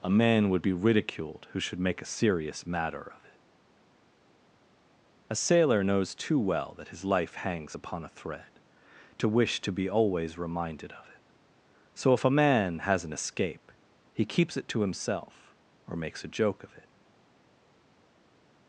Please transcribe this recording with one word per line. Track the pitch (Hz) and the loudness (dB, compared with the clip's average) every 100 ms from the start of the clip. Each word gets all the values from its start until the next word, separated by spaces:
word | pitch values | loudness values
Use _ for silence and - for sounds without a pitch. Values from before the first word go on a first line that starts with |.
A | 92 | 4
man | 104 117 113 104 | 4 6 6 4
would | 92 | 2
be | 98 | 0
ridiculed | 90 107 107 - - 78 78 - | 2 4 4 2 -8 -10 -10 -10
who | 95 | -6
should | - 87 | -6 -2
make | 92 90 | -2 -2
a | - | -8
serious | - 113 90 76 - | 0 2 2 -4 -8
matter | 87 87 80 71 - | -6 -4 -4 -6 -14
of | - | -20
it. | - _ _ _ _ _ _ _ _ _ _ _ _ _ _ _ _ _ _ _ _ | -20 _ _ _ _ _ _ _ _ _ _ _ _ _ _ _ _ _ _ _ _
A | |
sailor | - - 170 156 107 | -6 2 4 6 4
knows | 95 98 92 | 4 2 0
too | - - 151 | -6 -2 0
well | 98 80 71 76 | 2 -2 -4 -12
that | - | -16
his | 82 | -8
life | 95 95 82 | 0 0 0
hangs | - 98 87 73 | -6 -6 -6 -8
upon | 80 - 85 | -12 -10 -10
a | 85 | -10
thread, | - 82 76 - _ _ _ _ - - - | -12 -10 -10 -12 _ _ _ _ -20 -20 -2
to | 113 | 2
wish | 113 113 - | 4 2 0
to | - | -4
be | 92 92 | -2 0
always | 107 107 90 82 82 | 2 2 2 -4 -6
reminded | 85 85 85 78 - | -6 -4 -6 -8 -14
of | - - | -18 -20
it; | - _ _ _ _ _ _ _ | -20 _ _ _ _ _ _ _
so, | - 135 | 0 4
if | 127 135 | 4 4
a | |
man | 143 147 123 95 80 | 4 4 4 2 -2
has | - 95 | 0 0
an | 82 | -2
escape, | 78 - - 92 - - - _ _ _ | -8 -8 -4 -4 -4 -20 -20 _ _ _
he | - 107 | -4 -2
keeps | - 165 | 0 0
it | 139 - | -2 -4
to | 117 | -2
himself, | 101 87 - 95 - - - _ _ _ - | -2 -2 -4 -6 -8 -20 -20 _ _ _ -10
or | 85 | -8
makes | 80 - | -8 -10
a | 80 | -12
joke | - 107 - | 0 0 0
of | - | -14
it. | - _ _ _ _ _ _ _ _ _ _ _ _ _ _ _ _ _ _ | -20 _ _ _ _ _ _ _ _ _ _ _ _ _ _ _ _ _ _